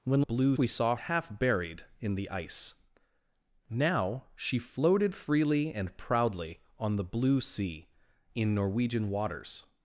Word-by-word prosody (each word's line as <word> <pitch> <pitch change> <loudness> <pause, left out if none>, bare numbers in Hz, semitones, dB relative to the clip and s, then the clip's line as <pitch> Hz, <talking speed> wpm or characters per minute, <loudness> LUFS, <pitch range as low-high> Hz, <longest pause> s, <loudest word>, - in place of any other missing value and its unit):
When 135 +2 +3
blue 135 0 +3
we 125 - +3
saw 120 +1 +4
half 165 -6 -3
buried 90 -10 0 0.2
in 100 -3 -2
the 100 0 -5
ice; 90 -5 -2 0.9
now 135 0 0
she 125 - -1
floated 180 - +2
freely 150 0 +2
and 95 -3 -6
proudly 100 -9 -1 0.2
on 105 -2 -1
the 100 - -2
blue 130 +8 +2
sea, 90 -9 0 0.4
in 110 -2 +1
Norwegian 110 +2 0
waters. 105 +1 -3
120 Hz, 135 wpm, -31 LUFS, 100-135 Hz, 0.9 s, saw